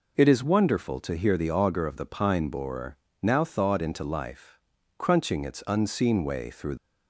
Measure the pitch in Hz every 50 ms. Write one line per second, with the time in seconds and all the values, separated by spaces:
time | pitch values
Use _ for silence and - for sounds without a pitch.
0 | _ _ _ - 143 143 135 113 120 147 180 208 202 151 117 87 - - 65 73
1 | - - 87 82 98 107 95 85 82 80 80 90 101 98 82 90 82 76 71 -
2 | 71 - - - 104 101 95 87 80 69 67 69 67 67 65 64 62 65 - _
3 | _ _ _ _ - 104 127 147 160 - - - 98 98 101 92 82 78 78 -
4 | 71 73 80 76 67 60 65 - - - - _ _ _ _ _ _ _ _ _
5 | - - 175 170 - - 95 76 71 67 - - - - 104 104 107 98 - -
6 | 123 120 113 98 78 71 69 65 60 60 - - - 73 69 - _ _ _ _
7 | _